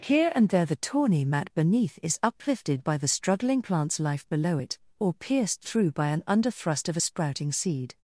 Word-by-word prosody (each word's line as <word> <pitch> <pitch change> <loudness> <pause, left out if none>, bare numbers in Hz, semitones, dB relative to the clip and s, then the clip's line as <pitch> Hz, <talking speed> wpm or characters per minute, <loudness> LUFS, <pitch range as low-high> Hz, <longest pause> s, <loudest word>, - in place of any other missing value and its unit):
Here 315 +5 +4
and 220 -5 +5
there 180 -2 +3
the 155 -1 -2
tawny 205 - +1
mat 145 +1 -1
beneath 175 - +2
is 160 0 0
uplifted 220 - -1
by 155 0 0
the 145 0 -4
struggling 250 - +2
plants 170 -9 -1
life 145 -2 -3
below 160 +1 0
it 130 -3 -4 0.2
or 200 -5 +1
pierced 245 +2 -1
through 210 -8 +1
by 150 +1 -1
an 155 +3 -2
underthrust 200 - 0
of 170 -1 -3
a - - +2
sprouting 145 -4 -1
seed. 135 -7 -2
170 Hz, 190 wpm, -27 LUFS, 150-220 Hz, 0.2 s, and